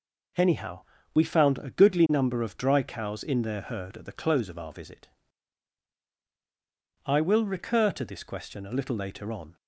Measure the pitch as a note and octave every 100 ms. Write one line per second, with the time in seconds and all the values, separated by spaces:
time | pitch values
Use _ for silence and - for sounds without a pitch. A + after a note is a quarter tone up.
0 | _ _ _ - F3+ D3+ G2 F2+ _ _
1 | _ D3+ D#3 E3+ C#3+ C3+ - - G3+ F#3
2 | E3 D3 C3 A#2+ A2+ - C3 C#3+ C3+ -
3 | G#2+ G#2+ - B2+ A2+ G#2+ - A2 F#2 F2+
4 | E2+ - E3 D3+ F#2 E2+ D#2+ D#2+ D#2 -
5 | - _ _ _ _ _ _ _ _ _
6 | _ _ _ _ _ _ _ _ _ _
7 | - D3 D#3+ G#3+ G#3 F#3+ - A#3 G#3+ -
8 | G#2+ G2+ - G2 - G#2 G2 B2+ C3 A2+
9 | G2 - G#2 G#2 D#2+ -